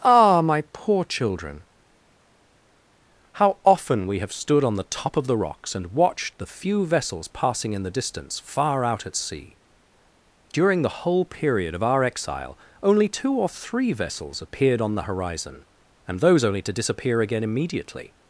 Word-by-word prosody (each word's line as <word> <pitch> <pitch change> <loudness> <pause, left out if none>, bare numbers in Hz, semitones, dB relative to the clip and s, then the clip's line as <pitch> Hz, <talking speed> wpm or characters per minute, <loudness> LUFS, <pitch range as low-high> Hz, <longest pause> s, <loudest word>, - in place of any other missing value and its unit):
"Ah, 225 -8 +9
my 155 -2 +2
poor 195 -5 0
children! 85 - -4 1.7
how 200 -1 +4
often 145 - +4
we 100 0 -2
have 105 -1 -6
stood 145 -1 +2
on 115 -5 +2
the 95 -4 -5
top - - -4
of - - 0
the - - +2
rocks - - -5
and 90 -1 -8
watched 175 +7 +1
the - - -9
few 200 +1 -2
vessels 155 - -1
passing 110 -2 -2
in 95 -1 -5
the 95 - -7
distance - - -5
far 140 -2 -1
out 115 -3 -2
at - - -10
sea. - - -6 0.9
During 180 +1 +3
the - - -3
whole 180 +1 +2
period 95 - -2
of 100 - -5
our 130 +3 +3
exile 75 - -4 0.2
only 210 +1 +5
two 270 +5 -2
or 195 -7 +1
three 240 +6 -3
vessels - - -6
appeared 130 -4 +1
on 105 -1 -1
the 95 - -3
horizon, 90 -4 -6 0.4
and 90 0 -7
those 175 -3 +7
only 100 -2 0
to - - -5
disappear 115 +1 -1
again 110 +1 -1
immediately. 135 - -5
135 Hz, 165 wpm, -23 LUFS, -, 1.7 s, Ah